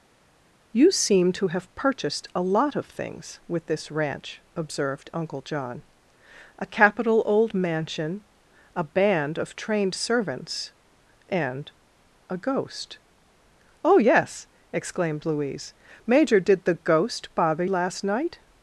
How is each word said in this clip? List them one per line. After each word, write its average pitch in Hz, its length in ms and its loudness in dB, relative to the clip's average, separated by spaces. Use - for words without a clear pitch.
"You 294 160 8
seem 185 420 4
to 190 160 -2
have 180 260 -6
purchased - 600 -2
a 180 60 -2
lot 202 340 0
of 170 120 -4
things - 600 -12
with 170 200 -4
this 160 240 -4
ranch," 151 500 -4
observed 147 560 -6
Uncle 156 300 -8
John. 131 400 -8
"A 196 80 -8
capital 220 640 2
old 220 260 2
mansion, 170 720 -4
a 180 80 -2
band 165 540 2
of - 180 -6
trained 202 380 -2
servants, - 800 -4
and, 139 420 -2
a 185 120 -6
ghost." 185 580 -6
"Oh, 359 140 8
yes!" 214 480 4
exclaimed 165 540 -4
Louise. 147 480 -4
"Major, 233 340 4
did 185 240 2
the 175 160 0
ghost 170 540 0
bother 165 340 0
last 180 340 -2
night?" 220 380 -2